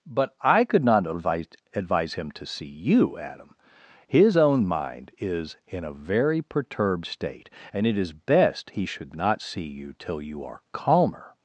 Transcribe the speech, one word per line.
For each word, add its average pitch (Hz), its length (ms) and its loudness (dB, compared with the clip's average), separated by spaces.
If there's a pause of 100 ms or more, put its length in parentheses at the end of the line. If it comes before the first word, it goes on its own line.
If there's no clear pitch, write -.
But 135 360 -2
I 180 240 4
could 185 180 2
not 107 240 6
advise 82 380 -2 (280)
advise 87 420 -2
him 104 160 -6
to - 140 -14
see - 240 -12
you, 90 480 2
Adam. 71 380 -14 (520)
His 185 300 6
own 143 300 6
mind 67 540 -4
is 85 360 -4 (120)
in 87 160 -8
a 76 80 -8
very 110 500 0
perturbed 98 680 -2
state, - 440 -10 (220)
and 104 140 0
it 110 120 2
is 90 140 -2
best 131 580 2
he 95 160 -4
should 73 300 -12
not 98 260 0
see - 240 -8
you 71 320 -12
till 78 240 -8
you 76 220 -10
are 62 180 -14 (100)
calmer." 147 600 0 (140)